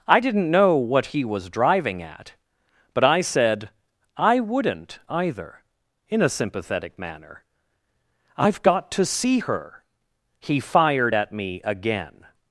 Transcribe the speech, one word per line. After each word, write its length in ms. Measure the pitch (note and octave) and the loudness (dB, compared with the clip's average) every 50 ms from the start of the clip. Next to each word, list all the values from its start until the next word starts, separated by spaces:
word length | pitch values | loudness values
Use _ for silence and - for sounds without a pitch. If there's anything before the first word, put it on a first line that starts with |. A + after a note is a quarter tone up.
| _ | _
I 120 | - D#3+ A#3 | 4 2 4
didn't 300 | A#3+ C4+ G#3+ G#3 F#3 D#3 | 4 2 0 0 0 2
know 240 | E3 F#3 G3+ F#3+ E3+ | 4 4 4 4 4
what 320 | C#3 A#2+ A2+ C3 C3+ A#2+ | 2 0 2 2 0 0
he 160 | - - D3+ C3 | 0 -4 -4 -2
was 260 | A2 G#2 G2 F2 F#2 | -2 -4 -6 -6 -6
driving 520 | - A2 A#2+ D3+ F#3 G3 D3+ A2+ F#2 F2+ | -2 0 2 2 2 2 0 -4 -6 -6
at, 320 | E2+ D#2 D2+ - - - - _ _ _ _ _ _ _ _ _ _ _ _ | -12 -14 -16 -18 -20 -20 -20 _ _ _ _ _ _ _ _ _ _ _ _
but 100 | B2 B2 | 4 4
I 180 | C3+ D#3 F3+ | 4 4 2
said, 480 | F3+ - - C#3+ A#2+ A2+ G#2+ G#2 G#2+ G#2 _ _ _ _ _ _ _ _ _ | 0 0 0 2 2 2 0 -2 -6 -16 _ _ _ _ _ _ _ _ _
"I 220 | - E3+ G#3 A#3+ B3+ | 0 2 2 2 2
wouldn't, 600 | A#3 G#3 A#3+ C4+ B3 E3+ F#2+ D#2 E2 - - - _ | 0 -2 -4 -2 -2 -2 -4 -6 -12 -18 -20 -20 _
either," 560 | - D3 E3+ F3+ F3 B2+ G2 E2 - - - _ _ _ _ _ _ _ _ _ _ | -8 -6 -4 -4 -4 -6 -8 -12 -14 -18 -20 _ _ _ _ _ _ _ _ _ _
in 120 | G#3+ A3+ | 0 2
a 80 | F#3 C3+ | 2 2
sympathetic 720 | - - B2 G2 - G2 F#2 - G#2 F2+ E2+ F2 _ - | 2 -2 -4 -4 -4 -8 -6 -4 -6 -6 -6 -8 _ -12
manner. 440 | F#2 E2+ D#2+ D2+ D#2 D#2 D#2+ - _ _ _ _ _ _ _ _ _ _ _ _ _ _ _ _ _ _ _ | -12 -12 -12 -14 -18 -20 -20 -20 _ _ _ _ _ _ _ _ _ _ _ _ _ _ _ _ _ _ _
"I've 240 | - - G#3 G3 - | 0 0 0 0 4
got 300 | - F#3+ F3 F#3 - - | 4 4 4 4 -2 -4
to 140 | - - F#3 | -2 -2 0
see 340 | - - - - B3+ C4 | 0 -2 -2 0 0 0
her!" 460 | B3 - - A2 E2 C#2+ - - - _ _ _ _ _ _ _ _ _ _ _ _ | 0 0 -2 -4 -6 -6 -12 -20 -20 _ _ _ _ _ _ _ _ _ _ _ _
he 200 | - - D3 C3+ | -4 -2 -2 -2
fired 560 | - - - E3+ D#3+ D#3 C#3+ C3 B2 A#2 | -2 2 2 4 4 4 2 0 0 2
at 200 | A2+ G#2+ G#2 - | 0 0 -2 -4
me 280 | G#2 G#2 G2 F#2+ F2+ F#2 - | -6 -8 -6 -6 -8 -6 -6
again. 600 | G#2+ G#2 F#2 F#2 A2+ A2 G2 E2+ C2+ G1+ G1+ - - _ _ _ _ | -6 -6 -4 -4 -4 -4 -4 -6 -10 _ -20 -20 -20 _ _ _ _